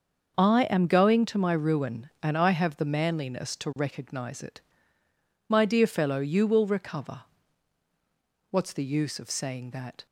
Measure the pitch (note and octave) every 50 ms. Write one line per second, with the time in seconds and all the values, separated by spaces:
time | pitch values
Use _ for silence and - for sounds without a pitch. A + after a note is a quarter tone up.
0 | _ _ _ _ _ _ _ - F#3 G#3 A3 A#3+ C4 - - F#3 F3+ D#3 F#3 F3+
1 | F#3+ G#3+ A3+ A#3 A#3 - - G3+ F#3 F3 E3+ D#3+ D3+ D#3+ D#3 D3 C#3 B2 A2+ A2+
2 | A#2+ - _ _ - D3+ D3+ D#3+ F3 F#3 F#3+ D3+ F3+ E3 D3 - D#3 C#3+ D3 D3+
3 | D#3+ E3+ E3 D#3 C#3+ B2+ B2 - - - - _ - D#3+ C#3 C3+ D3 C3+ - -
4 | B2+ - - C3 B2 A#2+ C3+ - - - _ - _ _ _ _ _ _ _ _
5 | _ _ _ _ _ _ _ _ _ _ A3 A3 A3 F#3+ A#3 A#3 A3+ G#3+ - -
6 | D3+ C#3 C3+ C3+ C#3+ C#3+ D#3+ G3 A3 G#3 A3 A3 G#3+ G3 G#3 F#3+ - - - D3+
7 | B2 - B2 B2+ - _ _ _ _ _ _ _ _ _ _ _ _ _ _ _
8 | _ _ _ _ _ _ _ _ _ _ - F#3+ F3+ - - - C#3 C3 C#3+ D3+
9 | D3+ C#3 - - B2 - - - D3 C3+ C3 B2+ B2 B2 A#2+ C3+ B2+ B2 - -
10 | - _